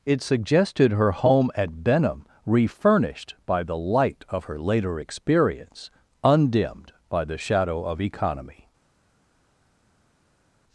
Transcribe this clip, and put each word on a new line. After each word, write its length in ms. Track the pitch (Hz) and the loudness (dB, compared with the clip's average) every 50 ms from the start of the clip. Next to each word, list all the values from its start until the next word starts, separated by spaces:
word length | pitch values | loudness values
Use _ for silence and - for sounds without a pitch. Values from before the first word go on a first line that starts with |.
| _ | _
It 200 | 139 143 127 - | -2 -2 -2 0
suggested 680 | - 139 120 104 - 147 170 202 - - - 135 120 104 | -2 -2 -2 0 2 2 2 2 0 2 2 2 4 4
her 180 | 104 107 104 | 2 2 2
home 400 | 90 - - 127 131 135 131 123 - | 2 2 2 4 4 4 2 0 0
at 280 | - 98 85 80 80 82 | -4 -4 -4 -6 -4 0
Benham 420 | 120 131 165 156 101 71 69 - _ _ _ _ | 0 2 2 2 -2 -4 -6 -16 _ _ _ _
refurnished 880 | 107 107 120 117 107 - _ - 208 214 196 117 76 - - - - - _ _ | 2 2 2 2 0 -2 _ 2 4 4 4 0 -2 -4 -12 -18 -20 -20 _ _
by 180 | - 95 87 87 | -2 -2 -2 -2
the 120 | 82 82 | -4 -6
light 460 | 82 82 90 107 131 139 104 - _ - - | -6 -4 0 0 2 0 0 -2 _ -12 -8
of 160 | - 92 - | -8 -8 -6
her 140 | - 80 76 | -8 -10 -6
later 400 | 78 92 110 117 98 92 85 78 | -2 0 0 0 0 -2 -6 -8
experience 920 | 73 - - - _ - 151 170 147 104 76 - - _ _ - - - _ _ _ _ _ _ | -10 -12 -16 -8 _ 0 2 2 2 0 -2 -6 -14 _ _ -20 -20 -20 _ _ _ _ _ _
undimmed 680 | - 131 147 156 151 131 113 110 92 - - - - - _ _ _ _ | 2 4 4 4 4 4 2 0 0 0 -6 -14 -20 -20 _ _ _ _
by 160 | 92 85 80 | -4 -4 -4
the 140 | 76 80 78 | -4 -8 -10
shadow 440 | - - 107 98 92 87 82 82 | -4 -2 0 0 0 0 -4 -6
of 200 | 87 85 85 80 | -6 -6 -6 -4
economy. 680 | 98 101 - - 104 85 76 67 64 65 - _ _ _ _ _ _ _ _ _ _ _ _ _ _ _ _ _ _ _ _ _ _ _ _ _ _ _ _ _ _ _ _ _ _ _ _ _ _ _ _ _ _ _ | -6 -6 -4 -4 -4 -4 -4 -6 -12 -16 -20 _ _ _ _ _ _ _ _ _ _ _ _ _ _ _ _ _ _ _ _ _ _ _ _ _ _ _ _ _ _ _ _ _ _ _ _ _ _ _ _ _ _ _